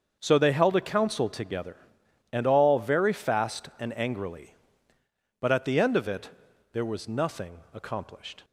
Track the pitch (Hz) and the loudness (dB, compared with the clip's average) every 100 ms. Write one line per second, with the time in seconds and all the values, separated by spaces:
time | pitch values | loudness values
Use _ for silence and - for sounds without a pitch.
0 | _ _ - 151 147 143 175 185 - 208 | _ _ 4 6 6 4 4 2 0 -2
1 | 220 - 110 - 95 92 87 - _ _ | -2 -2 -4 -4 -6 -6 -8 -16 _ _
2 | _ _ _ 120 123 139 147 139 110 151 | _ _ _ -2 4 6 6 4 2 0
3 | 202 - - 110 110 - - - 117 113 | 0 -2 -2 0 -2 -6 -14 -10 -8 -4
4 | 120 107 95 82 - _ _ _ _ _ | -4 -4 -8 -10 -18 _ _ _ _ _
5 | _ _ _ _ 123 131 131 135 247 214 | _ _ _ _ 0 0 2 2 2 2
6 | 107 92 - - _ _ _ 117 117 104 | -2 -8 -10 -20 _ _ _ -6 -4 -6
7 | - 117 160 - 90 85 - 110 - 107 | -6 -4 -4 -6 -12 -14 -18 -16 -8 -8
8 | - - - - _ | -8 -16 -16 -18 _